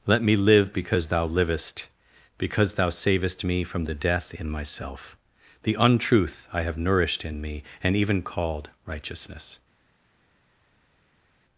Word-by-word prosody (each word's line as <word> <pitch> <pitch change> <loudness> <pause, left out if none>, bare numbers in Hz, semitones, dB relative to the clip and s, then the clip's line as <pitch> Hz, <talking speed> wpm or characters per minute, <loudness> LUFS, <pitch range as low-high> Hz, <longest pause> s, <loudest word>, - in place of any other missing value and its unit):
Let 110 +3 +4
me 110 0 +5
live 100 -1 +6
because 90 -3 -1
thou 85 -1 +1
livest, 85 -1 -1 0.5
because 105 -2 +1
thou 90 -3 +1
savest 95 +1 +1
me 90 0 0
from 85 -1 -5
the 80 0 -4
death 85 +3 -1
in 80 -5 -8
myself, 75 -1 -7 0.5
the 110 0 +1
untruth 120 0 +4
I 85 - 0
have 85 -1 -4
nourished 85 -2 +1
in 75 -1 -7
me, 75 -1 -8 0.2
and 95 +2 +2
even 100 -3 +2
called 80 -4 -5 0.2
righteousness! - - -6
90 Hz, 135 wpm, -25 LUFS, 80-100 Hz, 0.5 s, live